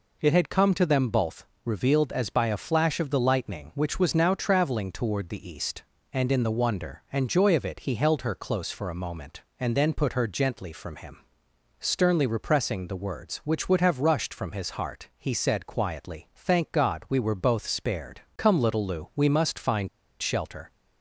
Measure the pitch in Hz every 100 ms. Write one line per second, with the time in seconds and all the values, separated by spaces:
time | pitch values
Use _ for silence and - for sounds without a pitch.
0 | _ _ 151 170 160 - 196 180 170 143
1 | 127 104 82 - - _ 120 101 127 151
2 | 147 139 117 - 117 104 - 160 160 -
3 | 147 139 123 131 - 156 143 139 151 -
4 | 180 160 170 190 - 185 160 117 98 -
5 | 113 104 90 101 95 73 - - _ _
6 | _ 135 127 135 113 110 120 101 78 69
7 | _ 135 131 175 202 156 101 - - 110
8 | 151 156 120 95 - 107 82 - 95 85
9 | 90 82 71 - _ _ 123 120 151 -
10 | 139 127 117 - 135 - 90 - 87 76
11 | 78 - _ _ _ _ _ _ - -
12 | 180 175 131 110 - 147 - 98 90 92
13 | 98 85 80 - 147 156 - 185 180 127
14 | 151 139 - - 92 101 90 - 85 -
15 | - _ 139 120 - 104 - - 98 78
16 | - 80 - _ - 175 160 160 123 80
17 | - 135 107 101 127 113 - - - 90
18 | 64 - - - 214 180 117 110 98 82
19 | 87 - 143 147 160 - - 107 98 _
20 | _ _ - 107 82 78 - _ _ _